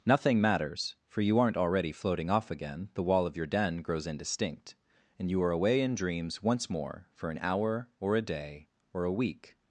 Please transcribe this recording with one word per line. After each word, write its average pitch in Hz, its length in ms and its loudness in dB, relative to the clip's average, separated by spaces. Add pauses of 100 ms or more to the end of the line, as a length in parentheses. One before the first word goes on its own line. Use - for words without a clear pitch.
Nothing 123 360 4
matters; 85 540 0 (120)
for - 140 -2
you 104 160 4
aren't 120 200 2
already 87 340 2
floating 85 380 -2
off 107 200 2
again, 76 460 -8
the 95 80 -2
wall 90 240 2
of 82 100 -6
your 82 80 -2
den 85 380 0
grows 80 240 -4
indistinct, 78 680 -6 (460)
and 92 100 -4
you 92 140 2
are 87 80 4
away 101 300 2
in 131 120 0
dreams 85 480 -4
once 120 280 0
more 73 440 -6
for - 160 -6
an 80 100 -6
hour, 110 480 -2 (120)
or 98 160 0
a 113 60 2
day, 73 460 -8 (260)
or 90 100 -2
a 90 80 2
week. 104 460 -4 (120)